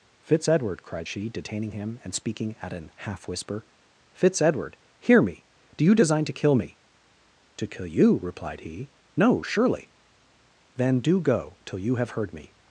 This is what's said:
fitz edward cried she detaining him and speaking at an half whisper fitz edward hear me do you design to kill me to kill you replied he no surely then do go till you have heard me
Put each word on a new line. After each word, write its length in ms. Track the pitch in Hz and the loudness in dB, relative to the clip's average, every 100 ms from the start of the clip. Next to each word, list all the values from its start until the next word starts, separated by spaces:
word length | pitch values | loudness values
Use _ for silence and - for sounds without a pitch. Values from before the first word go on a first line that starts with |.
| _ _ | _ _
fitz 260 | - 165 - | 0 2 4
edward 340 | 160 113 82 | 0 0 -6
cried 280 | - 85 82 | -8 -10 -8
she 220 | 101 110 | -8 -6
detaining 440 | 95 78 104 110 | -8 -8 -6 -6
him 260 | 107 104 120 | -6 -8 -8
and 100 | 95 | -10
speaking 400 | - 120 110 110 107 | -6 -6 -4 -6 -6
at 100 | 90 | -10
an 200 | 90 80 - | -10 -12 -10
half 300 | - 95 - | -10 -8 -8
whisper 380 | 90 - 104 _ _ _ _ _ | -10 -6 -8 _ _ _ _ _
fitz 280 | - 185 185 | 0 0 4
edward 360 | 156 139 71 - _ _ | 2 0 -8 -12 _ _
hear 220 | - 240 | 6 6
me 220 | 107 80 _ _ _ - | 6 -2 _ _ _ 2
do 80 | |
you 100 | 160 | 4
design 300 | 226 156 156 151 | 6 4 2 -2
to 60 | |
kill 220 | 135 147 | 0 2
me 220 | 131 - _ _ _ _ _ _ _ _ - | 2 0 _ _ _ _ _ _ _ _ -10
to 100 | 104 | -10
kill 200 | - 90 | -8 -6
you 320 | 87 220 170 | 4 4 4
replied 420 | 87 - 80 76 | -2 -8 -10 -10
he 300 | 82 78 135 _ _ - | -12 -12 -12 _ _ 2
no 260 | 226 175 | 2 2
surely 480 | - 196 247 - - _ _ _ _ _ _ _ _ | -2 0 0 -2 -8 _ _ _ _ _ _ _ _
then 240 | - 127 131 | -2 2 2
do 200 | 135 190 | 2 2
go 360 | 143 107 71 - | 2 0 -2 -16
till 140 | - 98 | -10 -6
you 160 | 104 | -2
have 160 | 120 120 | -2 -2
heard 220 | - 104 | -4 -6
me 200 | 78 71 _ _ | -8 -18 _ _